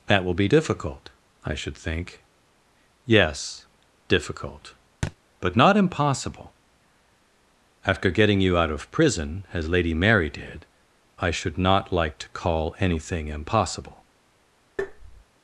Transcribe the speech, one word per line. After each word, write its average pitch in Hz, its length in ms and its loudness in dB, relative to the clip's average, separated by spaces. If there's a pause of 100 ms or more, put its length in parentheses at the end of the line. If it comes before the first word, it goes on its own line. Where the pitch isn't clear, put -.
"That 98 180 2
will 90 80 -2
be 101 140 0
difficult, 101 680 -2 (340)
I 78 100 -6
should 73 220 -10
think." - 480 -10 (800)
"Yes, 98 640 2 (400)
difficult, - 680 -4 (640)
but 90 160 -2
not 175 220 6
impossible. 147 760 -2 (1300)
After 98 260 0
getting 101 300 4
you 92 160 4
out 82 120 2
of 76 220 -8
prison, 95 600 -2
as 82 160 -4
Lady 87 240 2
Mary 90 360 4
did, - 360 -14 (540)
I 90 120 0
should - 260 -6
not 95 360 2
like 82 260 -2
to - 100 -14
call 80 500 -2
anything 85 480 -2
impossible." 78 800 -4 (1400)